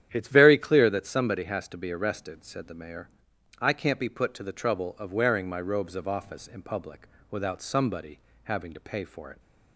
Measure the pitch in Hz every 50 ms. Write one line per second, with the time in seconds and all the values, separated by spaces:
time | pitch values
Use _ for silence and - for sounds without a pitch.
0 | _ _ - 117 107 - 127 139 143 151 147 139 - - 156 147 120 107 98 98
1 | - - - 135 127 110 101 90 87 87 101 95 - - - 87 92 90 87 85
2 | 98 107 98 - - 78 80 80 - - - 90 82 82 82 85 82 85 85 85
3 | 85 - _ _ _ _ _ _ _ _ - - 117 135 147 - - 147 131 -
4 | 131 110 - - 127 117 - - 101 98 92 - - 120 104 90 90 90 - -
5 | 107 92 92 107 120 123 113 98 92 92 90 87 90 92 104 104 98 85 87 95
6 | 78 98 98 98 - - 85 73 - - - - 90 - 110 98 82 80 73 -
7 | - - _ - - _ - 101 98 95 90 - - - - 135 135 117 92 82
8 | 78 76 73 _ _ _ _ - _ - 107 95 85 85 73 73 _ - - 107
9 | 90 - - - 76 69 69 - _ _ _ _ _ _ _